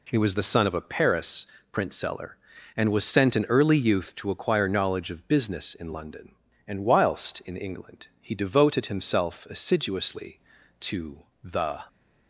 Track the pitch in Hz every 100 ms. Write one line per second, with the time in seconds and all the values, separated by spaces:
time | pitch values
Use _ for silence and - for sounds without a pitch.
0 | - 117 107 95 - 120 101 87 - -
1 | 147 85 - - - - _ - 95 -
2 | - - - - _ - - - 107 104
3 | - - 135 110 98 123 156 156 117 98
4 | - - 101 92 - 107 98 101 98 92
5 | 85 82 _ 147 104 85 - - 85 78
6 | 78 76 73 _ _ _ - 98 101 160
7 | 127 80 - - - 90 98 85 - -
8 | - _ - 98 98 120 147 135 - 98
9 | - 101 87 - - - - 175 - 95
10 | - - - - _ - _ _ - 98
11 | 80 71 _ _ 90 92 78 73 - _
12 | _ _